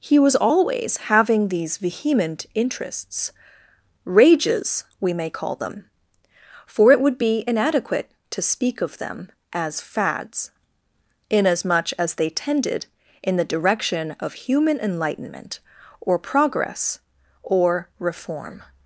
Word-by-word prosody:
(He 290 - +5
was 280 -2 +6
always 455 - +2
having 215 -1 +3
these 165 -3 -3
vehement 180 - -2
interests 240 +4 -3 0.7
rages 420 +2 +5 0.2
we 185 -2 0
may 165 -2 -4
call - - -6
them, - - -9 0.8
for 220 +4 +6
it 275 -1 +9
would 275 -2 +2
be 225 -2 0
inadequate 245 +5 0 0.2
to - - -6
speak 250 -2 0
of - - -5
them - - -9 0.2
as - - -3
fads, - - -3 0.8
inasmuch 175 -4 +2
as 170 -1 -1
they 160 - 0
tended 290 - -2 0.4
in 190 -1 -1
the 170 -2 -1
direction 165 -2 0
of - - -8
human 290 +3 +2
enlightenment, 165 -7 -5 0.4
or 180 -2 +1
progress, 285 0 0 0.4
or 180 -1 +1
reform.) 175 -2 -7
215 Hz, 120 wpm, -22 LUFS, 175-280 Hz, 0.8 s, it